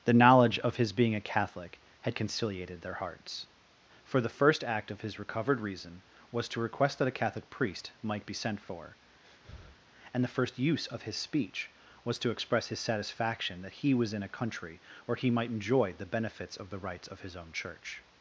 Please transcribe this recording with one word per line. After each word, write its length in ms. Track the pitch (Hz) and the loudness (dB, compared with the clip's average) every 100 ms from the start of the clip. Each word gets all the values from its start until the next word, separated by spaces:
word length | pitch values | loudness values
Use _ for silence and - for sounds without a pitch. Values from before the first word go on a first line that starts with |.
The 100 | - | 6
knowledge 440 | 117 120 131 120 - | 12 12 12 8 4
of 180 | 123 - | -2 2
his 160 | 117 | 0
being 200 | 101 117 | 4 2
a 80 | 107 | 2
Catholic 580 | - 107 101 - 87 - - - | 0 -2 -2 -6 -14 -16 -20 -6
had 140 | - | -6
conciliated 680 | - 107 - 110 95 90 87 | -4 -6 -2 -4 -4 -8 -10
their 140 | 92 | -10
hearts, 500 | 90 90 80 - - - _ _ _ _ - | -6 -8 -8 -14 -14 -16 _ _ _ _ -20
for 160 | - 135 | -2 0
the 100 | 113 | 0
first 340 | - 143 147 | 4 4 4
act 260 | 123 107 - | -2 -4 -6
of 120 | 101 | -10
his 180 | 110 98 | -8 -8
recovered 420 | 101 113 113 131 | -6 -4 -2 -2
reason 400 | 104 92 87 87 - - - | -2 -8 -14 -18 -20 -20 -8
was 180 | 120 - | -6 -4
to 100 | 117 | -4
request 380 | 113 - 139 - | -6 0 0 2
that 100 | 131 | -2
a 100 | - | 0
Catholic 340 | 113 113 - | -4 -4 -14
priest 400 | - 117 85 - - | -4 -4 -4 -14 -8
might 240 | 110 107 | -6 -4
be 80 | - | -6
sent 260 | 98 117 104 | -6 -6 -6
for, 380 | - 87 78 - - - - - - - - - _ - - | -8 -12 -12 -20 -20 -20 -20 -20 -20 -20 -20 -20 _ -20 -6
and 100 | 123 | -2
the 120 | 123 | 0
first 240 | - 123 - | 0 -2 0
use 260 | 139 143 | 0 0
of 180 | - 120 | -6 -10
his 140 | 110 104 | -8 -8
speech 540 | - 151 101 - - - - - | -4 -2 -2 -6 -10 -16 -20 -10
was 140 | 120 117 | -6 -2
to 100 | 123 | -2
express 380 | 107 - 117 - | -4 0 0 0
his 120 | 107 | -6
satisfaction 840 | - 110 101 - 113 113 - 90 | -2 -2 -4 -4 -4 -2 -8 -8
that 180 | 92 - | -12 -2
he 140 | 147 | 0
was 180 | 127 113 | 2 2
in 80 | 107 | -2
a 80 | 98 | -6
country 500 | - 117 - 85 85 - - - | -4 -6 -6 -12 -16 -20 -16 -6
where 80 | |
he 160 | 117 127 | 0 2
might 180 | 117 117 | 2 0
enjoy 460 | 113 98 131 101 | -4 2 4 2
the 100 | 87 | -2
benefits 520 | 95 113 110 - 90 - | -4 -4 -4 -6 -12 -10
of 120 | 98 | -12
the 100 | 98 | -10
rites 280 | 92 87 - | -8 -10 -12
of 140 | 95 | -14
his 140 | 95 | -12
own 180 | 87 82 | -14 -10
church. 500 | 80 92 80 - - - _ | -10 -10 -12 -16 -16 -20 _